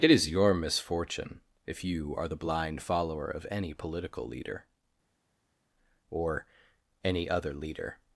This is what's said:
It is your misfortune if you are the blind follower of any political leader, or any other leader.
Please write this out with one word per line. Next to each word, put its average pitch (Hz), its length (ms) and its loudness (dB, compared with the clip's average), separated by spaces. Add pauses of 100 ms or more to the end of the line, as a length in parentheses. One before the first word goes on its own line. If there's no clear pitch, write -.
It 160 80 8
is 85 220 8
your 95 240 6
misfortune - 840 -4 (260)
if - 160 -8
you 80 340 -2
are 82 100 -4
the 78 140 -6
blind 80 400 -2
follower 82 460 -2
of 76 240 -6
any 98 200 -4
political 80 560 -8
leader, - 380 -8 (1500)
or 82 360 -2 (580)
any 90 240 0
other 80 260 -2
leader. 78 440 -8 (180)